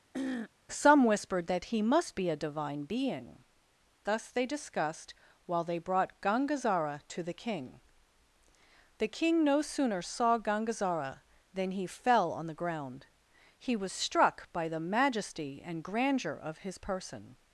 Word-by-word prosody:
Some 290 -1 +9
whispered 195 -6 +2
that 180 -1 -1
he 225 -3 -1
must 315 +11 +3
be 185 -3 -1
a 155 - -1
divine 150 -2 -5
being. 250 - -4 0.6
Thus 220 +2 -1
they 250 0 0
discussed, 255 - -4 0.3
while 170 -1 0
they 170 0 -3
brought 185 +2 0
Gangazara 205 - +1
to 180 - -7
the 175 0 -6
king. 180 - -7 1.2
The 220 - +1
king 325 +8 +3
no 290 0 +5
sooner 265 -10 -1
saw 235 +6 +2
Gangazara 210 - -2 0.3
than 190 0 -3
he 190 -2 -4
fell 220 -4 +3
on 155 - -7
the 160 - -8
ground. 150 -6 -6 0.5
He 250 - -1
was 190 -5 -4
struck 330 - +3
by 170 -3 -2
the 160 -1 -4
majesty 185 - 0
and 165 -2 -8
grandeur 245 - 0
of 155 +1 -9
his 190 -2 -9
person. 155 - -8
190 Hz, 145 wpm, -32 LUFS, 165-240 Hz, 1.2 s, Some